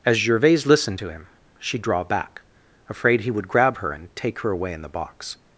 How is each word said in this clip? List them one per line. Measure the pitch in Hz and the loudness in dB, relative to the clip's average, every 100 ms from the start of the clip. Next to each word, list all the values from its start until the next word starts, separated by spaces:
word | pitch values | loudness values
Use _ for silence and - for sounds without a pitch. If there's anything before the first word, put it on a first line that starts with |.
As | 123 113 | 2 2
Gervaise | 110 113 147 165 | 2 4 4 4
listened | 135 147 - 95 | 6 4 4 -6
to | 92 | -10
him, | 80 80 _ _ _ | -12 -20 _ _ _
she | - 120 | -8 -6
draw | 107 90 | -2 -2
back, | 87 101 - - _ _ _ _ - | -2 -4 -4 -14 _ _ _ _ -14
afraid | 117 120 120 | 0 2 2
he | 110 | 0
would | 104 95 | -4 0
grab | 120 131 117 | 2 2 0
her | 87 | -8
and | 73 85 | -8 -14
take | - 120 - | -6 -6 -4
her | 113 | -4
away | 92 90 | -2 -4
in | 80 | -8
the | 78 | -10
box. | 85 80 _ - - _ | -8 -10 _ -16 -16 _